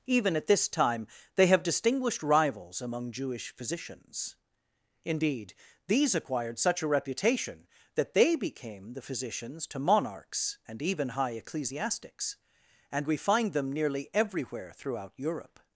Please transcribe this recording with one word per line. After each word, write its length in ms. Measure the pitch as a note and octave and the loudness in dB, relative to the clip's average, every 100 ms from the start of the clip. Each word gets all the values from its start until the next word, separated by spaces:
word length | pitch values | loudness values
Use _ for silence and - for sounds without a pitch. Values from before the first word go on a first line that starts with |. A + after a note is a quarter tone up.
| - | 2
Even 280 | B3 G3 | 2 2
at 120 | D#3+ - | 0 4
this 200 | G3+ - | 4 4
time 400 | - C3 A#2 A2 - - | 2 2 2 -6 -14 -6
they 120 | - F#3 | 4 6
have 160 | F#3 | 6
distinguished 600 | E3 - A3+ C4+ B3+ - | 4 2 2 2 -2 -2
rivals 580 | D3 D3+ D3+ G#2+ F2 - | 4 4 4 -2 -10 -8
among 300 | B2 A#2+ B2 | -6 -6 -6
Jewish 440 | A#2 C3+ A#2+ - | -6 -6 -6 -10
physicians. 800 | - A#2+ E3 - E2 - - - - _ _ _ _ _ _ | -10 -6 -6 -8 -16 -12 -8 -8 -10 _ _ _ _ _ _
Indeed 500 | F#3 D#3+ D3+ C3 G2+ - - _ - | -4 0 0 -2 -8 -18 -20 _ 0
these 280 | A#3+ D4 | 2 4
acquired 420 | F3 - B2+ A#2+ A#2 | 0 0 -2 -2 2
such 240 | A#2 - | 2 2
a 60 | D#3 | 2
reputation 800 | C#3+ - B2+ G#3+ C4 - E2 - _ _ | 2 0 0 2 2 -4 -10 -18 _ _
that 180 | - C#3+ | -2 2
they 240 | F#3+ D4 D#4+ | 4 4 4
became 560 | F#3+ - A#2 G2+ G2 | -2 -6 -12 -12 -10
the 80 | B2+ | -12
physicians 680 | - A#2+ B2 - A#2 D#3+ - | -8 -6 -6 -6 -10 -8 -6
to 120 | C3+ | -2
monarchs 800 | D3 G#3 B2 F#2 - - - - | 4 4 2 -8 -6 -2 -2 -4
and 160 | - A2+ | -12 -4
even 280 | E3 E3 C3 | -4 -2 -2
high 220 | A#2+ B2+ | -2 -2
ecclesiastics, 1040 | A2+ - D#3 B2+ C#3 G#3+ - - _ - - _ _ _ _ _ | -4 -6 -6 -4 -4 -4 -6 -8 _ -8 -8 _ _ _ _ _
and 160 | C#3 | -2
we 120 | D3 D#3 | 0 0
find 340 | - A3+ A3 | 2 2 2
them 220 | D3 C3+ | 0 -2
nearly 360 | C#3+ D3+ C#3 C#3+ | 0 0 0 0
everywhere 580 | G#3 G#3+ F#3 B2 A#2 F#2 | 0 0 -2 -4 -8 -10
throughout 380 | - C#3 A#2 G2 - | -8 -6 -4 -6 -4
Europe. 420 | C#3+ D#3+ - - _ | -4 -4 -8 -20 _